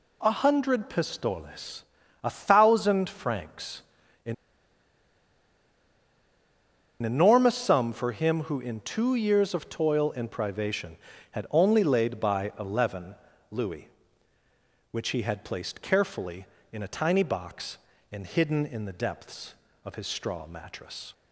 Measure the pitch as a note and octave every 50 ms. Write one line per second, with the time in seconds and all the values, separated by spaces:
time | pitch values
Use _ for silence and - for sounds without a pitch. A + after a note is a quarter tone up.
0 | _ _ _ _ - G#3+ G#3+ - - C#4+ C#4+ D4 B3+ C4+ C4 A3 G#3 - - F3
1 | D#3+ - - - - A2+ F#2+ E2 D2 D2+ - - - - - - - _ _ _
2 | _ _ _ _ - A#2+ - - - - G3 G#3 A3 A3 A3+ G#3 F3 G#3 G3 F#3+
3 | F#3+ - - - - B2+ A2+ F#2+ D#2+ D#2+ - - - - - - - _ _ _
4 | _ _ _ _ _ A#2 A#2 _ _ _ _ _ _ _ _ _ _ _ _ _
5 | _ _ _ _ _ _ _ _ _ _ _ _ _ _ _ _ _ _ _ _
6 | _ _ _ _ _ _ _ _ _ _ _ _ _ _ _ _ _ _ _ _
7 | A#2 A2+ A#2+ C#3 E3+ G3+ A#3 B3 B3+ B3 A3 - - - E3 C3+ A#2 A#2 A2+ -
8 | B2+ B2 A2+ - D#3 D#3+ E3 D#3+ D3 - D3 C3 A#2+ B2 A2+ A2 - - - -
9 | A#3 B3+ C4 A#3+ G#3+ G#3 G#3 G3+ G3+ F3+ - E3+ - - - - D#3+ D#3 D3+ D3+
10 | D3 D3+ - B2+ A#2 A2+ - - A2 G#2 F#2+ G#2 G#2+ G#2+ G#2 - - E2 D#2+ -
11 | - - - - - _ - A2 G2+ - - D#3+ F#3 G3+ A3 A3 G3 D3+ C3 A#2
12 | A2+ A#2 A2+ G#2+ A2 G#2 G2+ G2 G2 G#2 - - G#2 G2 G2+ A#2+ B2 G#2 - F#2
13 | F2 F2 G2+ - - _ _ _ _ _ G#2+ A2+ A#2 F#2+ E2 D2 C#2 - _ _
14 | _ _ _ _ _ _ _ _ _ _ _ _ _ _ _ _ _ _ - A#2
15 | G#2+ - - B2 G2+ A2+ G#2 G2+ - - G#2+ F#2 E2+ - - - - - F#3+ G3
16 | G3+ - - - F#2+ F2+ E2+ F#2 G2+ - _ _ _ _ - A2 G2+ F#2+ - -
17 | D#3 E3 F#3 G3 F#3+ C3+ G#2+ F#2 F2+ F2+ - - - - - - _ _ _ _
18 | _ _ G#2 G2+ F#2+ - - E3 E3 D3 D3+ D3+ D3 - - A2 G#2+ G2 F2+ F2+
19 | A#2 G#2 E2 - - - - - - - - _ _ _ _ _ _ G2 - -
20 | G2 - - - - A2 F#2 E2 D#2+ E2 E2+ F#2 - - - - - - - -
21 | - - - _ _ _